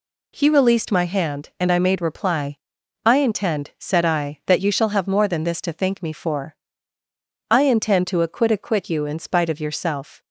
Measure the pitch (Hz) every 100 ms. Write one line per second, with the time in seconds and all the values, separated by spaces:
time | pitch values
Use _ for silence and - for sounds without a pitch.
0 | _ _ _ - 294 302 247 233 - 190
1 | 175 190 160 143 - _ 180 180 180 190
2 | 170 - 190 160 143 143 _ _ _ _
3 | 220 269 269 - 190 151 143 _ - 175
4 | 165 156 143 151 - 185 190 - 220 202
5 | 180 196 208 165 160 170 - - 185 196
6 | 165 156 165 147 139 _ _ _ _ _
7 | _ _ _ _ _ 240 285 233 - 190
8 | 180 175 165 - 226 214 - 214 - 160
9 | 147 160 - 180 170 156 151 147 170 147
10 | 139 - _